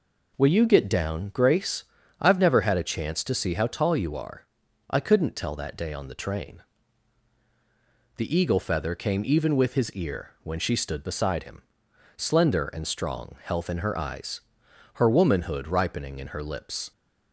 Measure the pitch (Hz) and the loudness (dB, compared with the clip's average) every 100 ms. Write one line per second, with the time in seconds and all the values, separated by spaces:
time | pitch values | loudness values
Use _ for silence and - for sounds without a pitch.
0 | _ _ _ - 139 185 233 202 98 95 | _ _ _ 2 4 6 6 6 6 0
1 | 80 80 98 - 127 175 - - _ _ | 0 -2 -4 2 4 4 -2 -10 _ _
2 | _ _ 175 190 180 123 98 90 82 - | _ _ 2 4 6 6 4 0 -2 -4
3 | 78 80 - 127 95 87 117 - 156 156 | -4 -4 -4 -4 -2 -2 -2 0 0 0
4 | 82 73 50 - _ _ _ _ - 147 | -2 -6 -10 -16 _ _ _ _ -4 -4
5 | - 214 156 - 82 73 71 - 82 71 | 2 2 2 -2 -6 -4 -8 -6 -6 -6
6 | 67 65 - 98 73 82 _ _ _ _ | -10 -10 -6 -6 -6 -14 _ _ _ _
7 | _ _ _ _ _ _ _ _ _ _ | _ _ _ _ _ _ _ _ _ _
8 | _ - 113 175 156 95 - 80 82 87 | _ -6 0 0 2 2 2 -2 -2 -4
9 | 110 98 117 151 156 139 127 - 117 98 | -2 -2 2 2 2 2 2 0 -2 -4
10 | 80 65 - _ - 82 - 117 - 76 | -6 -8 -12 _ -8 -4 -2 -2 -2 -6
11 | - - 98 82 - - _ _ _ _ | -6 -2 0 0 -6 -20 _ _ _ _
12 | _ - - 160 170 90 69 82 78 - | _ -10 0 4 4 2 -2 -6 -8 -6
13 | 78 64 55 - - 87 - 87 104 - | -4 -6 -10 -16 -4 -4 -2 -4 -2 -4
14 | 71 65 - - _ _ _ _ - - | -6 -8 -12 -14 _ _ _ _ -20 2
15 | 117 127 180 95 85 71 73 90 92 - | 4 6 6 4 2 -6 -2 0 0 -4
16 | 69 67 67 76 76 73 - - - _ | -8 -10 -8 -8 -6 -8 -8 -12 -12 _
17 | _ _ _ | _ _ _